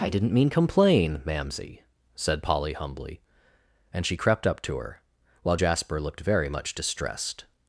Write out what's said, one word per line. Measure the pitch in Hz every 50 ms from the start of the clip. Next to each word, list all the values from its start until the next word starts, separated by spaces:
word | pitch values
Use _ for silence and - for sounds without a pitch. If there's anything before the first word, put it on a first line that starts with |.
| 214
"I | 113
didn't | 90 101 101 117 98
mean | 123 139 143
complain, | - 170 170 165 - 190 196 196 175 110 85 78 76 65 65
Mamsie," | 78 78 73 71 71 - - - - - - _ _ _ _ _ _ _
said | - - - 76 76
Polly | - - 78 73 73 78 78
humbly; | - 76 71 67 67 - - 82 - _ _ _ _ _ _ _ _ _ _ _ _ _ _ -
and | 90 85
she | - 90
crept | 80 - 113 110 - -
up | 95 80 - -
to | - 71
her, | 64 57 52 - _ _ _ _ _ _ _ _ _ _
while | 87 87
Jasper | 85 92 85 85 - - - 80 78
looked | 73 73 - -
very | - 98 104 90 73
much | 69 71 69 - - -
distressed. | 82 - - - - - - 53 - - - - - - _ _ _ _